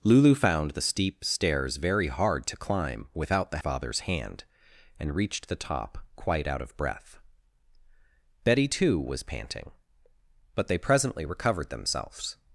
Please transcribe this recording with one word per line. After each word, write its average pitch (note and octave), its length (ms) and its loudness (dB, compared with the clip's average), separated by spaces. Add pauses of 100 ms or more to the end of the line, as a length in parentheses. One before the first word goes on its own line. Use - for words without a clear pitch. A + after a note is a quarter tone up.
Lulu C3+ 300 10
found D#2+ 380 2
the D2 100 -4
steep - 420 -2
stairs C#2 540 0
very F2+ 300 0
hard D2 400 0
to - 100 -8
climb C#2+ 560 -4
without F#2+ 380 0
the D2+ 80 -4
father's C2 440 -4
hand, F#2 440 -6 (520)
and D2 160 -4
reached - 360 -2
the F2+ 60 -2
top - 420 -6 (180)
quite D#2 320 -2
out C#2 140 -2
of - 160 -12
breath. - 420 -6 (1300)
Betty C3+ 240 4
too B2 320 2
was C2 240 -6
panting. - 480 -10 (840)
But - 140 -2
they F2+ 100 2
presently C3+ 460 0
recovered F2 440 -2
themselves. - 680 -8 (180)